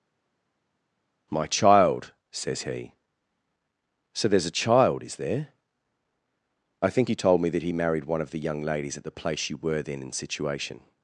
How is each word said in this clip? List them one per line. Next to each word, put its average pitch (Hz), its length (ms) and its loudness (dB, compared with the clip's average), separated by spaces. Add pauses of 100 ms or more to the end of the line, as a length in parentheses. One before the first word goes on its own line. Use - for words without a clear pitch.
(1300)
'My 78 140 -2
child!' 92 680 4 (180)
says - 320 -6
he. 62 300 -8 (1200)
'So - 160 0
there's 92 180 4
a - 180 -4
child, 113 380 4
is - 140 -14
there?'" 107 320 -4 (1300)
"I 95 80 2
think 117 220 2
you 113 80 0
told 92 260 4
me 85 80 0
that 80 140 -2
he 87 80 -2
married 82 340 0
one 80 160 -2
of 73 100 -6
the 80 80 -8
young 76 220 -4
ladies 76 360 -4
at - 80 -16
the - 140 -12
place 80 300 -6
you 76 80 -8
were 78 240 -2
then 71 220 -8
in 64 100 -12
situation?" - 720 -8 (180)